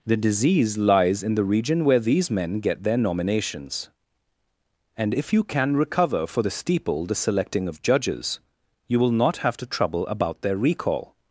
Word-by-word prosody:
The 115 0 +2
disease 110 - +2
lies 100 -2 +4
in 110 +1 -1
the 105 - +2
region 115 +12 +1
where 130 -3 +6
these 120 +10 +1
men 95 0 -2
get 105 - -2
their 110 +2 +1
nominations; 90 - -2 1.1
and 105 -2 -1
if 145 +6 -3
you 215 0 +5
can 140 -7 0
recover 155 +3 +1
for 120 - -2
the 100 -4 0
steeple 170 - -2
the 110 - -3
selecting 100 -2 -1
of 80 -3 -9
judges, - - 0 0.5
you 120 0 +2
will 125 0 +3
not 115 +1 +2
have - - -1
to - - -8
trouble - - -2
about - - -3
their 100 -1 -1
recall. 140 - -2
110 Hz, 175 wpm, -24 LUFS, 100-130 Hz, 1.1 s, where